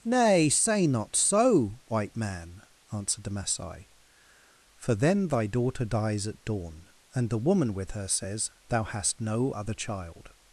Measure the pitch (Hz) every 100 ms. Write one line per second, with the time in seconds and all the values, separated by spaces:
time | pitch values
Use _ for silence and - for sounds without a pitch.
0 | 226 247 226 185 156 - - 214 165 120
1 | 104 - - 202 254 190 104 110 _ 113
2 | 104 117 107 92 82 90 - _ _ 107
3 | 101 - 101 101 95 - 85 82 - _
4 | _ _ _ _ _ _ _ - - 104
5 | 143 202 185 131 107 120 123 - 113 110
6 | 107 104 107 - - 107 85 80 90 _
7 | _ 127 117 113 135 202 123 98 95 107
8 | 95 - 95 107 - _ - 117 104 107
9 | - - 110 110 131 - 104 107 - 101
10 | 85 - - _ _